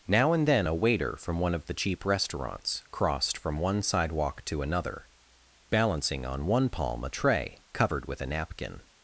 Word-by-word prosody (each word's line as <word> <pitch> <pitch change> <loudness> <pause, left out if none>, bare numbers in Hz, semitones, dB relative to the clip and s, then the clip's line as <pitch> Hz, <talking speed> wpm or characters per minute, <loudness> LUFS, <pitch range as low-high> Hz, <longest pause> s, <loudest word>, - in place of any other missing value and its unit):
Now 130 - +6
and 155 -3 +3
then 130 - +5
a 80 - 0
waiter 110 +6 +2
from 85 -2 -4
one 90 -1 +1
of 85 - -4
the - - -5
cheap 95 -1 -2
restaurants 100 0 -1
crossed - - +1
from 75 -1 -4
one 95 +4 +1
sidewalk 80 -7 0
to 75 -2 -3
another, 85 +4 -4 0.6
balancing 80 - +2
on 70 +3 -5
one 125 +6 +3
palm 65 - -4
a 65 - -4
tray - - 0
covered - - +1
with - - -7
a - - -3
napkin. 80 +3 -6
85 Hz, 180 wpm, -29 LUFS, 75-105 Hz, 0.6 s, Now